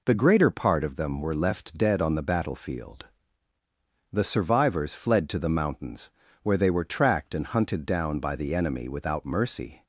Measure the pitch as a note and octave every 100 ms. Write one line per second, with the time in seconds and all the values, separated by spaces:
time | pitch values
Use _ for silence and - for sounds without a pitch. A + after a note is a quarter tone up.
0 | - G#2+ C#3 G#3+ C#3+ - G#2+ D#2+ D2 C#2
1 | D2+ C#2 D#2 D#2 F2+ G#2+ - - G#2+ G2
2 | D#2+ D#2 D2 F2 D#2 C#2 - B1 A1+ -
3 | - _ _ _ _ _ _ _ _ _
4 | _ G2+ G2 A2+ E2 A#2+ D3 E2+ D2 -
5 | A2+ A2+ D#2 E2+ D#2+ D#2+ D2+ C#2 B1+ A1+
6 | - _ _ _ G#2 G2 F#2+ F2 E2+ -
7 | C#3 E2+ - D#2+ D2+ A#2 G#2+ E2 D2+ F2+
8 | D#2+ D2 C#2+ C#2 C#2+ E2+ E2+ B1+ B1 C#2+
9 | D#2 D2+ C#2 D#2 A#2+ - B1 -